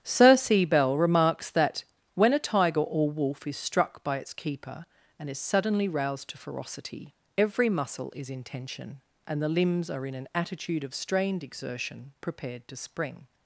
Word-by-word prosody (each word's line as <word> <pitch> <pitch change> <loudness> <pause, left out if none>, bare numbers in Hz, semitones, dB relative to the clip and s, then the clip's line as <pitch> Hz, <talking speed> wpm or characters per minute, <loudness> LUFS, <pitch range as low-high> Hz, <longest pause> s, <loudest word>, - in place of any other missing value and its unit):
Sir 255 +1 +10
C. 220 -8 +4
Bell 145 -5 +4
remarks 165 -1 +3
that, - - +1 0.3
when 220 +7 +6
a 290 - +3
tiger 180 - +2
or 150 0 0
wolf 145 -2 -3
is 145 -1 -5
struck - - -1
by 140 -1 -2
its 135 - -10
keeper 150 +1 -9 0.3
and 150 -2 -9
is 135 - -7
suddenly 200 +4 +1
roused 140 -4 -3
to - - -10
ferocity, - - -10 0.2
every 215 +4 +3
muscle 140 - -4
is 140 -2 -9
in 130 -1 -9
tension, 135 +2 -11 0.3
and 155 -1 -3
the 155 +1 -1
limbs 175 -1 +1
are 135 0 -6
in 135 - -8
an 130 +1 -10
attitude 170 -2 -3
of 135 -1 -9
strained 190 -2 -1
exertion, 125 0 -8
prepared 125 -8 -9
to 135 - -14
spring. 150 +3 -8
155 Hz, 175 wpm, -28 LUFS, 135-180 Hz, 0.3 s, Sir